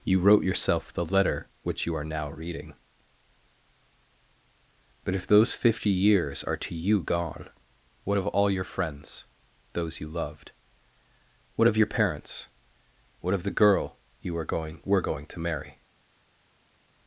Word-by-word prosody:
You 95 0 +3
wrote 100 +3 +7
yourself 95 - +3
the 85 - -2
letter 95 +3 +1 0.2
which - - -2
you 85 - -2
are 75 - -3
now 80 -1 -4
reading. 80 -1 -8 2.3
But 95 - -1
if 95 - -4
those 105 +3 +6
fifty 115 -3 +2
years 95 -7 +3
are - - -1
to - - -5
you 95 +4 +1
gone, 85 -3 -3 0.6
what 100 +1 +1
of 100 -1 0
all 100 0 +3
your 95 -1 -1
friends, 80 -7 -5 0.5
those 85 -2 -2
you 75 - -7
loved? 85 +2 -7 1.0
What 115 - +6
of 110 - +2
your 110 0 +5
parents? 100 -12 -1 0.7
What 90 +3 0
of 95 - -1
the 100 - -2
girl 105 -1 +3 0.3
you 85 - -4
were 85 -1 -2
going 80 -1 -4
were 100 -1 +3
going 75 -3 -4
to 85 - -10
marry? 85 -2 -4
90 Hz, 150 wpm, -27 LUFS, 80-100 Hz, 2.3 s, wrote